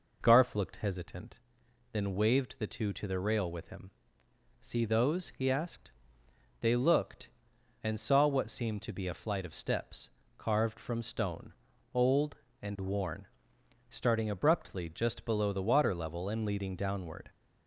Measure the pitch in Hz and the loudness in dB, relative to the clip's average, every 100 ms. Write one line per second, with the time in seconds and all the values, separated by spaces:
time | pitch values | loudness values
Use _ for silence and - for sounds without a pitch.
0 | _ _ - 120 127 104 95 - 107 92 | _ _ 6 8 6 0 -4 -2 -2 -2
1 | - 92 - - _ _ _ _ _ 107 | -6 -10 -10 -16 _ _ _ _ _ -2
2 | 101 95 107 131 123 - 104 - 107 95 | -2 2 4 2 0 -8 -8 -2 -4 -2
3 | 98 92 101 110 90 82 - 90 95 _ | -2 -2 0 0 0 -4 -8 -12 -14 _
4 | _ _ _ _ _ _ - 117 110 110 | _ _ _ _ _ _ -6 -2 2 2
5 | 131 175 - - 131 135 175 - - - | 2 0 -6 -2 0 0 -4 -10 -18 -20
6 | - - - _ _ _ 117 120 139 147 | -20 -20 -20 _ _ _ 0 2 4 2
7 | 95 - - _ _ _ _ _ 110 110 | 0 -12 -18 _ _ _ _ _ -4 -2
8 | - 139 147 135 104 - 117 107 - 95 | 4 4 6 2 0 -2 -2 -2 -6 -4
9 | 90 82 110 101 85 - - 110 - - | -4 -4 -4 -4 -4 -6 -2 -2 -4 -14
10 | - _ _ - - 107 113 - - 117 | -14 _ _ -8 0 2 2 -2 -6 -4
11 | 113 - 98 82 92 - _ _ _ 123 | -4 -2 -2 -2 -12 -20 _ _ _ 2
12 | 123 139 151 - _ _ 104 101 95 101 | 4 4 0 -6 _ _ -6 -4 -2 0
13 | 90 78 - _ _ _ _ _ _ - | -2 -4 -10 _ _ _ _ _ _ 0
14 | 123 113 107 101 147 170 - 95 85 - | 2 2 0 2 4 2 -2 -6 -6 -2
15 | 117 - - 107 104 95 95 139 131 87 | -2 -2 -2 0 2 0 2 2 2 -2
16 | 82 82 95 113 107 101 98 92 98 98 | -4 -4 -4 -2 -2 -2 -2 -2 -2 -2
17 | 87 - - _ _ _ | -6 -10 -14 _ _ _